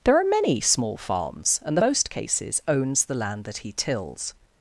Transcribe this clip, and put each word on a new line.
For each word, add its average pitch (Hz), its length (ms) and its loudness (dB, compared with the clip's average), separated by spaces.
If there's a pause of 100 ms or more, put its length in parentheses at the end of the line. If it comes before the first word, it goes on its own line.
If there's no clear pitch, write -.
There 262 140 6
are 381 100 4
many 392 340 2
small 110 360 0
farms, 82 640 -2
and 151 140 0
the 180 60 6
most 247 320 2
cases - 580 -4
owns 135 380 2
the 139 80 -4
land 104 320 -4
that 107 120 -10
he 104 140 -10
tills. 95 640 -6 (260)